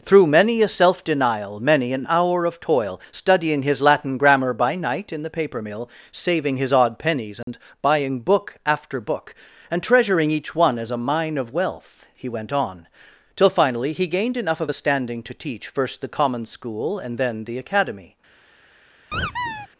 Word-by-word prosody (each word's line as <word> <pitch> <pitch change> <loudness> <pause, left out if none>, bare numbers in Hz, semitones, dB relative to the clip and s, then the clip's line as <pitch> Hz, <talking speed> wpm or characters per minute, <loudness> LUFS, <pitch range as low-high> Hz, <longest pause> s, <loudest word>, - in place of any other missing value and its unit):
Through 195 -2 +7
many 215 +9 +5
a - - +3
self 180 -1 +5
denial, 115 - -1
many 130 0 +2
an 130 -1 -5
hour 175 +1 +2
of 170 0 -3
toil, 475 - -1
studying 165 -6 +2
his 140 0 0
Latin 145 -2 +3
grammar 135 -2 +5
by 120 0 0
night 180 +1 -5
in 155 - -7
the 160 - -7
paper 160 -5 -6
mill, 110 +3 -10 0.2
saving 155 -6 +2
his 135 0 +1
odd 120 -4 +4
pennies, 125 -10 -3
and 120 0 -11 0.3
buying 140 -3 +1
book 200 - 0
after 150 -3 -2
book, 105 - -7 0.3
and 170 +1 -3
treasuring 195 -11 +4
each 155 0 -3
one 160 -8 +3
as 115 0 -4
a 120 - -4
mine 150 +5 -2
of 125 -4 -5
wealth, - - -5
he - - -11
went 115 -1 -8
on, 95 -12 -3 0.5
till 195 0 +5
finally 135 -4 +1
he 185 +2 -2
gained 210 +9 -2
enough 160 -9 -2
of 160 -3 -3
a - - -1
standing 130 -5 +1
to - - -10
teach, 110 - -7
first 135 -1 -3
the 135 - -9
common 125 -6 -1
school 115 - -4
and 120 -9 -8
then 120 -4 -3
the 115 +2 -8
Academy. 195 +10 -3
145 Hz, 180 wpm, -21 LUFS, 125-170 Hz, 0.5 s, Through